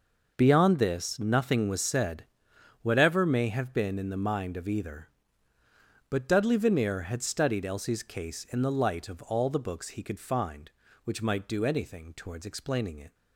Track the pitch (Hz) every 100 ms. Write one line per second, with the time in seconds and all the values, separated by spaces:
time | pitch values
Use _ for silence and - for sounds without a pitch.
0 | _ _ _ - 127 147 190 170 101 87
1 | - - 107 123 131 123 104 95 - 135
2 | 95 82 - _ _ _ - _ 113 117
3 | 160 180 175 123 117 117 127 127 101 98
4 | 95 95 101 104 92 90 90 107 85 73
5 | 80 _ _ _ _ _ _ _ _ _
6 | _ 135 127 180 214 233 226 180 104 95
7 | 87 120 - - 147 104 92 98 - 113
8 | - - 82 - - 120 131 139 117 85
9 | - 87 - 113 131 147 117 85 - -
10 | - 101 - 127 92 73 78 _ _ _
11 | - 110 110 101 - 107 117 151 - 87
12 | 82 82 - 85 - - - 127 101 76
13 | 71 _ _